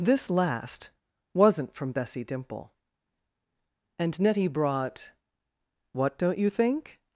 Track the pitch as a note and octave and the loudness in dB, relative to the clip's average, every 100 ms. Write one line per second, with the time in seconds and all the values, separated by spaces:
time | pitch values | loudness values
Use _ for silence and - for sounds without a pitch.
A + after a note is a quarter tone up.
0 | F#3 C4+ - F3+ F3+ A#2 B2+ - - _ | 2 2 2 0 0 -2 -8 -14 -16 _
1 | _ _ _ F3 G#3 E3+ C3 - C3+ C3 | _ _ _ 6 6 6 -6 -6 -6 -4
2 | A#2+ B2+ A#2 C3 B2+ G#2 - _ _ _ | -6 -8 -8 -8 -8 -14 -14 _ _ _
3 | _ _ _ _ _ _ _ _ _ - | _ _ _ _ _ _ _ _ _ -4
4 | E3+ D#3+ G3+ G#3 F#3 C#3+ C#3+ C3+ C3 - | -4 2 2 2 0 0 0 0 -4 -6
5 | - _ _ _ _ _ _ _ _ B2+ | -14 _ _ _ _ _ _ _ _ -2
6 | C3+ - F3 F3+ G3+ - A#3 D4 - - | -2 2 0 2 0 2 2 0 -6 -20
7 | _ | _